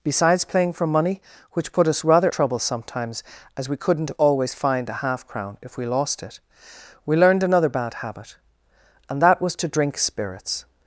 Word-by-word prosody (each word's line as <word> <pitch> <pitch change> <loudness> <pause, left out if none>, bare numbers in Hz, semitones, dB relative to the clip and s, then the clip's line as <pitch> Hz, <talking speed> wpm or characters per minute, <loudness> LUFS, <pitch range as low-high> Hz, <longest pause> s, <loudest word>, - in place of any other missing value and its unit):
Besides 165 +4 +3
playing 180 -2 0
for 170 0 -2
money, 165 +5 0 0.3
which 170 -3 -4
put 175 -2 +3
us 155 - 0
rather 165 +3 +5
trouble 130 -5 0
sometimes, 115 -1 -5 0.3
as 135 0 -6
we 145 - -3
couldn't 160 -1 -1
always 140 -4 +3
find 130 -4 -2
a 110 - -6
half 130 -1 -4
crown 100 0 -9
if 125 - -17
we 125 - -5
lost 130 +4 -2
it, - - -14 0.7
we 155 +1 +1
learned 185 +2 +6
another 180 -4 +4
bad 125 -3 -5
habit, - - -11 0.7
and 135 +2 -5
that 180 +1 +7
was 180 -2 -2
to 170 - -2
drink 145 -2 -1
spirits. 95 -2 -3
145 Hz, 180 wpm, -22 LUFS, 125-170 Hz, 0.7 s, that